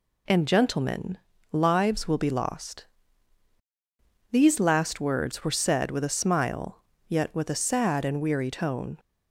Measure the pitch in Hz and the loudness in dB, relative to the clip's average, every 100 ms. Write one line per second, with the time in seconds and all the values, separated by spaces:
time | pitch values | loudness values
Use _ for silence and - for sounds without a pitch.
0 | _ _ - 185 147 185 247 - 131 - | _ _ 2 2 4 4 4 0 -2 -4
1 | - 185 _ _ _ 156 165 175 208 214 | -8 -10 _ _ _ 0 2 4 2 -2
2 | - 151 147 127 123 - - - - _ | -2 0 0 -2 -4 -6 -14 -16 -20 _
3 | _ _ _ _ _ _ _ _ _ _ | _ _ _ _ _ _ _ _ _ _
4 | _ _ _ 240 302 302 170 156 165 - | _ _ _ 4 6 6 4 4 0 -4
5 | 143 135 76 - 156 - - 139 131 139 | -2 0 -2 -4 -4 -2 2 2 0 -2
6 | 143 - 190 170 123 - - - _ _ | -4 -2 0 0 0 -4 -10 -14 _ _
7 | _ 165 - 160 156 143 - 247 220 143 | _ -2 -2 -4 -4 -4 -2 0 0 0
8 | 139 143 156 143 131 - 160 123 123 151 | -2 -2 -2 -2 -4 -4 -4 -4 -8 -12
9 | _ _ _ | _ _ _